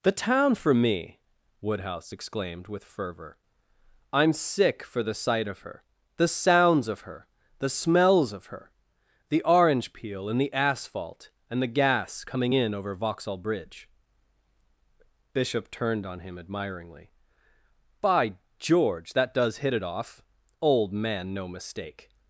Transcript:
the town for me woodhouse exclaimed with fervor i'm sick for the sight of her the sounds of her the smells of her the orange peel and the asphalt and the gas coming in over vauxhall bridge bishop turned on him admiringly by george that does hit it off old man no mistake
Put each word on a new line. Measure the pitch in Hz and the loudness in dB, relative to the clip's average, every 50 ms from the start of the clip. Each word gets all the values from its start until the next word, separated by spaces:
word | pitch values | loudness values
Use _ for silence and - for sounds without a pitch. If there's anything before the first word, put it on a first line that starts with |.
| - | 2
the | 190 | 2
town | 202 - - 214 254 269 285 285 233 | 0 0 0 2 2 4 4 4 2
for | - - 156 131 | 2 2 4 4
me | 120 120 117 104 87 82 82 - _ _ _ _ _ _ _ _ _ | 4 4 4 2 0 -4 -10 -16 _ _ _ _ _ _ _ _ _
woodhouse | - 104 107 98 95 95 90 82 - - | -4 -4 -4 -2 -4 -6 -8 -8 -10 -12
exclaimed | 98 - - - - 113 95 87 85 87 87 107 | -14 -12 -14 -8 -6 -6 -6 -6 -8 -12 -10 -10
with | 104 98 | -10 -12
fervor | - - - - 98 90 85 82 82 76 - _ _ _ _ _ _ _ _ _ _ - _ _ _ _ - | -12 -14 -10 -8 -8 -8 -8 -12 -16 -18 -18 _ _ _ _ _ _ _ _ _ _ -20 _ _ _ _ 0
i'm | 139 151 160 | 2 4 4
sick | 156 - - - - 196 202 160 - - | 2 0 -2 -4 2 2 2 2 2 -2
for | - - - 123 | -14 -6 -4 -4
the | 110 107 | -2 -2
sight | 104 - - 131 117 113 110 | -4 -2 -2 0 0 0 -2
of | 104 95 - | -4 -8 -10
her | - 90 - - _ _ _ _ _ _ _ | -14 -18 -18 -18 _ _ _ _ _ _ _
the | - 170 170 | 0 2 2
sounds | - - - 185 175 175 175 175 170 147 113 110 | 2 2 4 4 6 6 6 6 4 4 2 0
of | 101 - | -6 -6
her | - 95 80 80 - _ _ _ _ _ _ _ | -8 -16 -16 -18 -18 _ _ _ _ _ _ _
the | 135 135 | -4 -2
smells | - - - 165 165 175 180 185 196 180 143 110 | -2 0 2 4 4 6 6 6 6 4 2 0
of | 104 92 - | -4 -12 -14
her | - 101 - - _ _ _ _ _ _ _ _ _ _ _ _ _ | -14 -16 -16 -16 _ _ _ _ _ _ _ _ _ _ _ _ _
the | 147 160 | -2 0
orange | - 160 170 180 175 165 139 123 113 - | 4 4 6 6 6 6 4 2 -2 -4
peel | _ - - 107 101 95 98 104 | _ -14 -12 -10 -8 -6 -4 -2
and | 113 123 | 0 0
the | 139 139 - | 0 0 0
asphalt | 135 139 143 135 - - - - 101 87 82 85 _ - - _ _ _ _ | 0 0 0 0 -2 -8 -8 -6 -8 -8 -8 -12 _ -20 -20 _ _ _ _
and | 117 127 | -2 -2
the | 131 120 117 | -2 0 0
gas | 139 139 135 127 113 92 - - - - | 2 2 2 2 0 -2 -6 -10 -12 -10
coming | - - 131 123 123 | -8 -4 -2 0 2
in | 135 135 123 110 104 | 2 2 2 0 -2
over | 101 95 101 98 | -4 -6 -8 -6
vauxhall | 92 113 110 104 - - 110 98 92 | -4 -4 -4 -4 -4 -8 -8 -8 -6
bridge | 90 110 110 95 78 - - - - _ _ _ _ _ _ _ _ _ _ _ _ _ _ _ _ _ _ _ _ _ _ _ _ _ _ _ _ _ | -4 -6 -6 -6 -6 -14 -18 -20 -20 _ _ _ _ _ _ _ _ _ _ _ _ _ _ _ _ _ _ _ _ _ _ _ _ _ _ _ _ _
bishop | _ 131 127 - - 117 - _ | _ -2 -2 0 -2 -6 -6 _
turned | - - 120 113 113 107 95 | -8 -4 -2 -2 -2 -2 -4
on | 95 90 87 | -8 -10 -12
him | 85 92 90 90 | -12 -12 -14 -14
admiringly | 85 92 98 101 101 98 95 87 85 85 80 76 85 _ _ _ _ _ _ _ _ _ _ _ _ _ _ _ _ _ _ _ | -12 -10 -8 -6 -6 -6 -8 -10 -14 -16 -18 -20 -20 _ _ _ _ _ _ _ _ _ _ _ _ _ _ _ _ _ _ _
by | - 196 180 160 127 110 92 _ _ _ _ _ | 0 2 4 4 2 0 -4 _ _ _ _ _
george | - - 165 180 156 110 90 82 82 - - | 0 2 4 4 4 2 0 -2 -8 -2 0
that | 131 131 120 | 0 0 2
does | _ 131 123 113 107 - 143 | _ 0 0 0 0 -2 -2
hit | 135 | -2
it | 127 110 | -2 -2
off | 95 87 87 101 120 - - - _ _ _ _ _ _ _ _ | -4 -4 -6 -6 -8 -8 -12 -20 _ _ _ _ _ _ _ _
old | - 151 135 120 107 95 | 2 4 4 4 2 0
man | 98 104 107 113 107 95 92 95 | -2 -4 -2 -2 -4 -4 -6 -6
no | 95 98 92 90 | -6 -8 -8 -8
mistake | 90 87 - - - - 87 78 - - - _ _ _ _ | -10 -12 -12 -12 -10 -10 -12 -12 -16 -20 -20 _ _ _ _